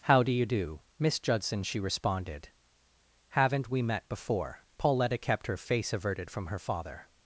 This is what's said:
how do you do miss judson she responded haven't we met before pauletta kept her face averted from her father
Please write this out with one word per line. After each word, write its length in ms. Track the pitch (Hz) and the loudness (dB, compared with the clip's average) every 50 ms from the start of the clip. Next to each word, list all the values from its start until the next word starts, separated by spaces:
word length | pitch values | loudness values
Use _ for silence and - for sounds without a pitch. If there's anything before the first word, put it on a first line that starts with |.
| - | 6
how 180 | - 143 131 123 | 6 6 6 6
do 80 | 127 | 4
you 160 | 123 123 120 | 2 0 2
do 340 | 107 123 107 87 78 78 73 _ _ _ | 2 2 0 0 -2 -6 -12 _ _ _
miss 220 | _ 151 156 - - | _ 0 0 0 0
judson 420 | - - 120 107 - - 113 101 | 0 0 0 0 0 -2 -4 -4
she 180 | 95 - - 107 | -4 -2 -4 -2
responded 720 | 95 95 - - - 110 95 92 90 87 76 71 - - _ _ _ _ _ _ _ _ _ _ _ _ _ _ _ _ | -2 -2 -4 0 0 0 0 0 -4 -8 -10 -12 -14 -18 _ _ _ _ _ _ _ _ _ _ _ _ _ _ _ _
haven't 400 | - 139 135 131 139 139 131 113 | 2 2 4 4 4 0 0 0
we 140 | 131 131 120 | 0 0 2
met 260 | 113 113 98 - _ | 0 0 -2 -4 _
before 520 | 110 - - - 117 95 78 65 - - - _ _ - | -10 -8 -2 0 0 0 0 -4 -8 -14 -20 _ _ 0
pauletta 400 | - 151 135 127 123 120 127 - | 2 2 4 4 2 2 0 -2
kept 260 | - - 113 - - | 0 0 0 0 0
her 120 | - 98 | -4 -6
face 360 | - - - 123 117 104 - - | -6 -2 0 0 0 0 -2 -4
averted 380 | 98 92 104 95 90 87 - | -2 -2 -2 -2 -2 -6 -8
from 160 | - 107 95 | -6 -8 -6
her 100 | 82 104 | -4 -6
father 500 | 92 - - 104 85 82 78 - - - _ _ _ _ | -6 -4 -4 -4 -4 -4 -8 -12 -14 -16 _ _ _ _